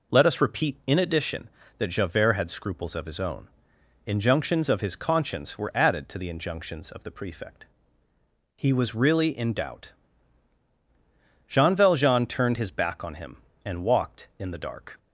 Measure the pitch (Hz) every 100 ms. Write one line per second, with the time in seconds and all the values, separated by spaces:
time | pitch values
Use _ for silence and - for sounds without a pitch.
0 | _ 123 156 - 135 - 156 - - 151
1 | 170 160 - - 117 _ - _ 101 98
2 | 92 107 110 101 85 - 104 87 87 85
3 | 80 78 92 57 - _ _ _ _ _
4 | - 104 107 143 - 165 151 104 98 -
5 | - 165 151 82 71 - 104 120 147 85
6 | 69 95 90 82 87 82 - 80 85 -
7 | - - 98 - - _ - _ _ _
8 | _ _ _ _ _ _ 139 127 117 110
9 | 139 160 160 - 117 101 71 60 - _
10 | _ _ _ _ _ _ _ _ _ _
11 | _ _ _ _ _ - 156 185 196 156
12 | 139 123 120 - 123 120 101 - 85 -
13 | 85 78 71 - _ _ - 87 95 120
14 | - - - _ 95 82 76 60 - -
15 | _